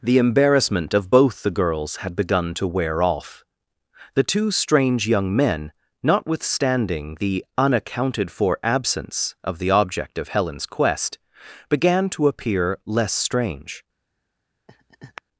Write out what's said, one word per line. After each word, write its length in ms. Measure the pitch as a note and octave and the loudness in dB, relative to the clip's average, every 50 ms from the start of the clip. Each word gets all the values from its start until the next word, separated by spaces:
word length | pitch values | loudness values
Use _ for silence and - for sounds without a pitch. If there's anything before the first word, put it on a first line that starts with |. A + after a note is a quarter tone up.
| - | 2
The 140 | A#2 B2 | 4 4
embarrassment 760 | B2+ A#2+ B2 A2+ C3 C#3+ C#3+ C#3+ C#3 - - G#2 F2+ D#2+ D2+ - | 4 4 4 4 4 4 6 4 4 2 2 0 -2 0 2 0
of 180 | G#2 F#2+ F#2 | 0 2 6
both 320 | C3 B2+ C#3 B2+ - - | 6 6 6 6 2 -2
the 80 | - G#2 | -4 -2
girls 460 | E2+ G2+ F#2 E2+ D#2+ D#2 D#2 D2 - | 0 2 0 0 0 -2 -4 -6 -8
had 180 | - - F#2 F2 | -8 -8 -6 -4
begun 400 | G2 G2 E2+ G2+ F2+ E2+ E2+ E2 | -4 0 0 0 0 0 -2 -4
to 140 | - G2 F2+ | -4 -4 -2
wear 340 | E2 F#2 E2+ D#2+ D#2+ E2 | -2 -2 -2 -2 0 0
off. 400 | F2+ F2+ D#2 D2+ - - - - _ _ _ _ _ _ _ _ _ _ _ - - - _ | 2 0 0 -2 -6 -14 -20 -20 _ _ _ _ _ _ _ _ _ _ _ -20 -20 -4 _
The 80 | C3+ | -2
two 300 | C3 - - G#3 G#3+ G#3+ | 0 0 0 0 0 0
strange 560 | F#3+ - - - D#3 C#3+ C3+ C3 B2 A#2 G2+ A2 | -2 -2 0 2 2 2 4 2 0 0 0 0
young 260 | A2+ G2+ G2 F#2 F#2+ | 0 2 2 0 2
men, 380 | A#2+ C#3+ A#2+ E2 D#2 D2+ D2+ _ _ _ _ _ _ - | 2 2 2 0 -2 -6 -12 _ _ _ _ _ _ 0
notwithstanding 1120 | - F3+ G#3+ - - D#3+ D#3 - - - - C#3+ C3 B2+ B2+ A2+ E2+ F2 D#2 D2 D2+ D#2 - | 0 0 0 0 -4 -4 -4 -4 -6 -4 -2 0 0 2 0 0 -2 -2 -4 -6 -10 -6 -4
the 260 | G2+ G2 F#2+ F#2 - _ _ | -2 -2 -2 -2 -4 _ _
unaccounted 760 | - C3+ C#3 C3 A2 - - - A#2 B2+ C3+ B2 - G2 E2+ | 0 2 2 2 0 -2 -4 -4 -2 -2 -2 -2 -2 -4 -4
for 300 | - - G#2+ F#2 E2+ - | -2 0 0 0 0 0
absence 720 | - A2+ A#2+ C3+ A#2+ - - E2 - - - - - - - _ | -2 -2 -2 0 -2 -4 -4 -4 -6 -8 -8 -6 -6 -8 -8 _
of 160 | - F#2+ F2 E2+ | -8 -8 -6 -2
the 120 | F#2 F#2 | 0 2
object 460 | F#2+ G#2 G#2 F2+ - - D2+ - _ | 4 4 2 2 -2 -8 -8 -6 _
of 120 | - D2+ - | -8 -8 -2
Helen's 380 | - G#2 F#2 E2 C#2+ C#2+ - | -2 -2 -2 -2 -6 -10 -12
quest, 520 | _ - - D3 A2 E2 - - - - _ _ _ _ _ - - - - - _ | _ -4 0 0 0 0 -2 -6 -10 -10 _ _ _ _ _ -20 -20 -20 -20 -4 _
began 400 | D3+ C3+ - F3+ F3 F#3 F#3+ F#3+ | -2 2 2 2 2 2 0 -2
to 160 | - - D3 | -2 0 0
appear 500 | C#3+ - - - A#2 G2+ F#2 F2 F2+ G2 - _ | 0 0 0 -4 -2 0 0 0 0 -2 -4 _
less 280 | - G#2+ A#2 A2 - - | -4 -2 -2 -2 -2 -4
strange. 680 | - - - - B2 A#2+ G2+ D2 C2+ - - - - _ _ _ _ _ _ _ _ _ _ _ _ _ _ _ _ _ - - _ _ _ _ _ - B2+ _ - _ _ _ | -4 -4 -2 -2 -2 -2 -2 -6 -8 -12 -16 -16 -18 _ _ _ _ _ _ _ _ _ _ _ _ _ _ _ _ _ -20 -20 _ _ _ _ _ -20 -18 _ -20 _ _ _